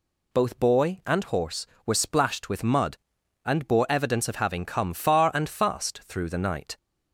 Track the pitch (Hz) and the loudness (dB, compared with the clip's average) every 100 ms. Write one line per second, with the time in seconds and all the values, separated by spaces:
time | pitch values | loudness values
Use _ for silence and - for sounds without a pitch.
0 | _ _ _ 127 123 - 123 123 156 190 | _ _ _ 0 0 2 4 4 2 -4
1 | - 170 - 98 80 - - _ - 107 | -2 -2 0 -4 -4 -8 -12 _ -2 -2
2 | - 156 135 - - 98 113 139 87 - | 2 2 0 -2 -6 -2 0 2 0 -6
3 | _ _ _ _ - 151 135 113 123 143 | _ _ _ _ -4 -4 2 2 4 0
4 | 135 117 120 - 104 90 87 - 95 85 | 0 0 -2 -2 -2 -2 -4 -2 -2 -2
5 | - 156 160 147 151 - 214 - - - | 2 4 4 0 -4 -2 -2 -2 -8 -10
6 | - 98 85 87 95 78 - - _ _ | -8 -4 -4 -2 -2 -4 -8 -16 _ _
7 | _ | _